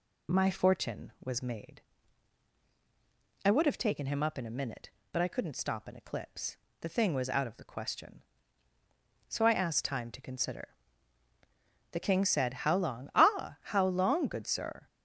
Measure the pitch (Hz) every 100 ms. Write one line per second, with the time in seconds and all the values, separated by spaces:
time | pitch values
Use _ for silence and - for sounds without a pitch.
0 | _ _ - 185 190 - 185 185 - 101
1 | - - - 127 123 110 - - _ _
2 | _ _ _ _ _ _ _ _ _ _
3 | _ _ _ _ 196 226 202 - 214 -
4 | 135 143 151 139 117 120 127 - - _
5 | _ 170 180 - 190 - - 110 - -
6 | - 131 - - - - _ _ 160 -
7 | 208 139 127 135 123 - - - 113 -
8 | - - _ _ _ _ _ _ _ _
9 | _ _ _ - 226 220 175 - - 131
10 | 117 - - 127 - 113 - _ _ _
11 | _ _ _ _ _ _ _ _ _ 170
12 | - 185 196 - 123 127 151 185 165 120
13 | 135 - 359 427 - 147 - 202 185 180
14 | 190 320 285 113 135 - 52 - - _